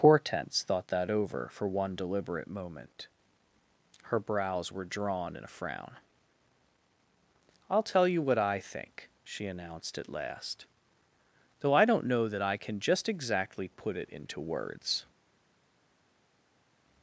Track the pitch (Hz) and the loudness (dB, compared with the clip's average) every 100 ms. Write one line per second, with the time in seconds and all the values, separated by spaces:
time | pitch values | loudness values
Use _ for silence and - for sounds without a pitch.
0 | 151 151 - 85 65 - - 92 - 92 | 10 8 4 -2 -2 -4 0 -2 0 0
1 | 90 107 101 64 60 - 101 95 95 90 | 2 0 0 -4 -6 -4 -2 0 -2 -2
2 | 90 101 87 85 - 98 90 76 - - | -2 -2 -2 -6 -6 -8 -8 -10 -16 -18
3 | - _ _ _ _ _ _ _ _ - | -20 _ _ _ _ _ _ _ _ -20
4 | - 117 101 104 95 92 101 95 92 104 | -2 -2 0 0 0 -2 -4 -8 -6 -2
5 | 101 92 85 82 - - 85 50 - - | -2 -2 -4 -8 -12 -8 -8 -8 -12 -18
6 | _ _ _ _ _ _ _ _ _ _ | _ _ _ _ _ _ _ _ _ _
7 | _ _ _ _ _ _ - 196 220 190 | _ _ _ _ _ _ 0 0 4 4
8 | 180 175 139 113 101 98 - - - - | 4 4 4 4 4 0 -4 -12 -12 -18
9 | - _ - - 101 90 85 82 - - | -20 _ -14 -8 -6 -6 -10 -10 -8 -8
10 | - 76 67 - - - - _ _ _ | -8 -6 -6 -8 -10 -12 -16 _ _ _
11 | _ _ _ _ _ _ 139 143 233 - | _ _ _ _ _ _ 4 6 6 4
12 | 123 123 113 104 98 101 - 104 - 185 | 4 2 2 0 0 -2 -4 -4 2 2
13 | - 190 123 98 95 - 95 - 110 90 | 0 -4 0 0 0 -6 -8 -4 -4 -4
14 | - 78 73 - 78 78 50 50 - - | -6 -10 -10 -8 -4 -4 -4 -8 -4 -4
15 | - _ _ _ _ _ _ _ _ _ | -6 _ _ _ _ _ _ _ _ _
16 | _ _ _ _ _ _ _ _ _ _ | _ _ _ _ _ _ _ _ _ _